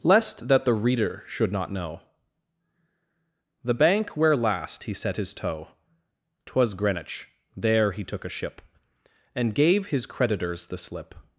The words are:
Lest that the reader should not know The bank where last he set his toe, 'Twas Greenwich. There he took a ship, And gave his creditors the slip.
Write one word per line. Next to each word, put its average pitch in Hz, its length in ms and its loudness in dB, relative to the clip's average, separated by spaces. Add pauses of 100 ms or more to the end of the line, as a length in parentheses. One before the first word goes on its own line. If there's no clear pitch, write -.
Lest 185 440 2
that 135 180 4
the 123 80 4
reader 110 540 0
should 101 240 0
not 95 200 -2
know 87 300 -6 (1600)
The 120 120 0
bank 180 420 2
where 156 180 4
last 104 500 -2
he 107 80 -4
set 95 240 -4
his 98 180 -4
toe, 80 360 -6 (760)
'Twas 120 280 2
Greenwich. 95 540 -2 (280)
There 110 360 2
he 95 140 -6
took - 180 -8
a 90 60 -6
ship, - 320 -8 (760)
And 120 180 0
gave 175 340 4
his 131 180 -2
creditors 90 640 -2
the 90 100 -6
slip. - 360 -10 (240)